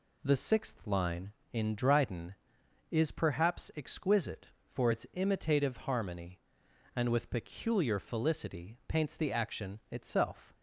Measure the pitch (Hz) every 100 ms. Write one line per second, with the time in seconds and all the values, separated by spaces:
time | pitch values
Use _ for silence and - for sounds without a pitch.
0 | _ _ 135 139 - 220 - - 107 98
1 | 87 85 95 - _ 117 107 107 127 143
2 | 135 90 85 - _ _ _ _ _ 160
3 | 160 - 156 139 165 - - - - -
4 | 180 208 113 80 - _ _ - 120 113
5 | - 180 196 190 - 147 139 123 - 123
6 | 98 87 87 90 _ _ _ _ _ -
7 | 120 117 - 120 - - 226 226 131 101
8 | - 113 135 160 101 90 90 117 - 160
9 | 151 - 147 117 110 - 95 101 _ 120
10 | - 202 95 - - _